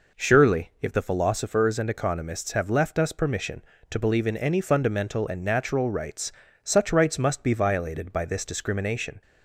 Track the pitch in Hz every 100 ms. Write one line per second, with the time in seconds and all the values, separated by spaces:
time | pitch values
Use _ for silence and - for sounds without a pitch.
0 | _ - - 131 139 82 80 _ 104 101
1 | - 92 87 110 110 110 110 110 110 -
2 | 98 85 80 85 - 113 95 123 156 -
3 | 160 - 151 107 - - - _ _ 110
4 | 110 113 110 110 135 185 - 139 123 104
5 | 101 113 104 92 92 117 - 135 127 95
6 | 78 - - - - _ - 202 - 165
7 | 160 - 131 143 127 113 101 95 82 80
8 | 87 87 85 95 - - - 101 98 113
9 | - - _ _